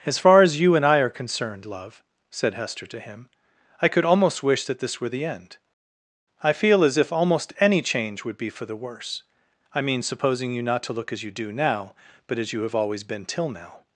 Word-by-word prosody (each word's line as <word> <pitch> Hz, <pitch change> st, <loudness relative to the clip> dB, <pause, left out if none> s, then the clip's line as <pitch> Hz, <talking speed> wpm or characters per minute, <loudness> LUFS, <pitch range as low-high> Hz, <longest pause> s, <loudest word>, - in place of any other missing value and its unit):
"As 145 Hz, -5 st, -1 dB
far 190 Hz, +1 st, +9 dB
as 165 Hz, -6 st, +4 dB
you 175 Hz, 0 st, +6 dB
and 155 Hz, -, +3 dB
I 150 Hz, +1 st, +7 dB
are 130 Hz, -4 st, +2 dB
concerned, 115 Hz, -5 st, -6 dB
love," 95 Hz, -3 st, -14 dB, 0.3 s
said -, -, -2 dB
Hester -, -, -8 dB
to -, -, -12 dB
him, 115 Hz, +4 st, -17 dB, 0.5 s
"I -, -, +8 dB
could 170 Hz, -, +2 dB
almost 180 Hz, +1 st, +3 dB
wish 135 Hz, -2 st, +1 dB
that 130 Hz, -, -5 dB
this 130 Hz, -, -5 dB
were 120 Hz, -, -5 dB
the 130 Hz, +6 st, -5 dB
end. 90 Hz, -, -10 dB, 0.8 s
I 150 Hz, -1 st, +3 dB
feel 205 Hz, +3 st, +4 dB
as 150 Hz, 0 st, +3 dB
if 150 Hz, -, +2 dB
almost 165 Hz, -1 st, 0 dB
any 200 Hz, -5 st, +4 dB
change 110 Hz, -5 st, -3 dB
would 110 Hz, -3 st, -8 dB
be 115 Hz, -1 st, -6 dB
for 120 Hz, -, -11 dB
the 110 Hz, -1 st, -9 dB
worse; 120 Hz, 0 st, -9 dB, 0.5 s
I 145 Hz, -, +1 dB
mean 135 Hz, -2 st, -1 dB
supposing 130 Hz, 0 st, -2 dB
you 120 Hz, 0 st, -5 dB
not 120 Hz, 0 st, -1 dB
to -, -, -6 dB
look 115 Hz, -1 st, -7 dB
as 110 Hz, -, -7 dB
you 110 Hz, -, -9 dB
do 105 Hz, +1 st, -8 dB
now, 105 Hz, -7 st, -2 dB, 0.3 s
but -, -, -5 dB
as 115 Hz, -2 st, -4 dB
you 110 Hz, -2 st, -5 dB
have 110 Hz, -, -5 dB
always 105 Hz, -2 st, -2 dB
been 105 Hz, -2 st, -10 dB
till 170 Hz, -2 st, -3 dB
now. 125 Hz, -, -15 dB
125 Hz, 230 wpm, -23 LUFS, 110-155 Hz, 0.8 s, far